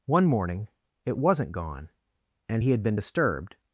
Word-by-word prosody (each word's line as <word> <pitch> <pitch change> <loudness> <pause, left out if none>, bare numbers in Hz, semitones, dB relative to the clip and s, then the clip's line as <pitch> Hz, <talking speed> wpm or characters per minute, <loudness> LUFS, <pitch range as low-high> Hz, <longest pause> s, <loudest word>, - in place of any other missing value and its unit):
One 170 +6 +5
morning 105 - 0 0.4
it - - -2
wasn't 155 -1 +3
gone, 80 -3 -8 0.6
and 115 0 0
he 130 +3 +3
had 120 -5 +2
been 110 -2 +1
disturbed. 105 -1 -1
115 Hz, 160 wpm, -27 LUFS, 90-135 Hz, 0.6 s, One